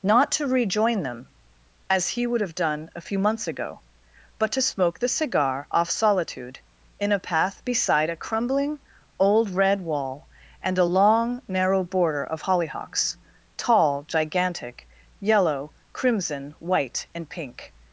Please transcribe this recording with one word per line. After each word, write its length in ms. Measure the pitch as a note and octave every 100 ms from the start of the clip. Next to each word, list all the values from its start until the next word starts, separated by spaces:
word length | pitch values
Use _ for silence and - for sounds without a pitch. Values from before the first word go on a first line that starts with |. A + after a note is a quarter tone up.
Not 280 | F#3+ A3+ C4
to 160 | - C#4+
rejoin 560 | B3+ A3 G#3 A3+ A3+
them, 260 | C#3 A#2+ C3 _ _ _ _ _ _
as 200 | F#3+ F3+
he 160 | -
would 160 | A#3+ A#3
have 140 | F#3+
done 340 | E3 E3 D3+ D#3+
a 60 | F3
few 180 | - G3
months 280 | G3+ A3 -
ago, 340 | C#3+ G#2 - _ _ _ - - _
but 120 | G#3+
to 80 | C4+
smoke 340 | - - F3 -
the 100 | B3
cigar 600 | - D4+ F3+ C3+ C3 C#3+
off 220 | E3+ E3+
solitude 680 | - A3 G3 - - B2 C3+ _ _ _ _
in 120 | G3+
a 80 | G3+
path 440 | - D#3+ F#3 -
beside 460 | - A#3+ - D#3 D#3+
a 60 |
crumbling, 640 | E3 - A3 A#3+ C#4 C#4+ D4 _ - _ -
old 320 | G3 G#3+ A3
red 280 | F3+ F#3+ G3+
wall, 460 | E3+ D3 C3+ C3+ - - - -
and 160 | F3+ F#3
a 60 |
long, 580 | F3 F3+ G3+ A3+ A#3 B3 -
narrow 340 | F#3 F#3 F#3+
border 400 | F3+ F#3 E3+ D3
of 200 | C3+ D#3+
hollyhocks, 720 | - F3 D#3 - - - - - _ _ _ -
tall, 460 | - A3 D#3 C#3+
gigantic, 840 | D3+ D#3+ D#3 F3+ F3+ E3+ B2 - - - - _
yellow, 540 | G3+ G#3+ F3 C#3 D3+ _ _
crimson, 640 | - B3+ A3 - C#3+ C#3 D3+
white, 460 | E3+ F3+ C3 - -
and 160 | E3+ D#3+
pink. 440 | - C3+ - - - -